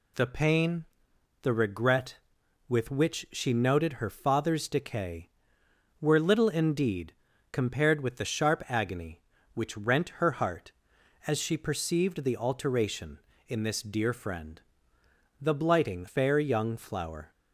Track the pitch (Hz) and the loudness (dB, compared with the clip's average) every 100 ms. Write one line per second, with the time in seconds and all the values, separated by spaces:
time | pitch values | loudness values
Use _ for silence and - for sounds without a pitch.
0 | _ - 123 - 156 160 165 170 160 _ | _ -4 -4 0 2 2 2 -2 -10 _
1 | _ _ _ _ 135 113 107 101 123 131 | _ _ _ _ -2 2 0 2 2 2
2 | 131 - _ _ _ _ - 120 113 135 | 0 -18 _ _ _ _ 0 0 0 0
3 | 156 - - - 139 117 123 143 160 123 | 0 0 -10 -4 0 2 4 4 2 -4
4 | 110 - 143 139 156 160 - 143 - 113 | -8 -2 0 2 2 -2 -2 -4 -4 -6
5 | 92 85 82 _ _ _ _ _ _ _ | -6 -8 -14 _ _ _ _ _ _ _
6 | 151 156 165 214 220 165 160 147 131 90 | 4 4 6 4 4 4 2 2 0 0
7 | 80 _ _ _ _ - 123 127 151 156 | -8 _ _ _ _ -2 -2 2 2 2
8 | 131 - 107 - 151 160 - 120 98 90 | -2 -4 -6 2 2 2 0 -2 -2 -6
9 | 82 80 _ _ _ - 113 110 104 135 | -10 -14 _ _ _ -6 -6 -4 2 2
10 | 175 - 170 131 107 87 - _ _ _ | 0 0 0 0 -4 -4 -14 _ _ _
11 | _ _ - 151 - 160 - 143 - 170 | _ _ -4 -4 -2 -4 -4 -4 -2 0
12 | 185 175 131 107 120 131 143 127 104 - | 0 0 -2 0 -2 -2 0 0 0 -2
13 | 78 71 _ _ _ 117 110 - 107 107 | -12 -16 _ _ _ -4 -2 -4 -4 -2
14 | 110 120 107 87 78 78 _ _ _ _ | 0 -2 -6 -8 -10 -18 _ _ _ _
15 | _ _ _ _ 143 143 160 170 113 90 | _ _ _ _ -4 0 2 2 2 -4
16 | 90 - 135 147 151 113 110 113 - 98 | -6 0 2 2 2 0 0 -4 -6 -6
17 | 82 78 78 _ _ | -6 -8 -14 _ _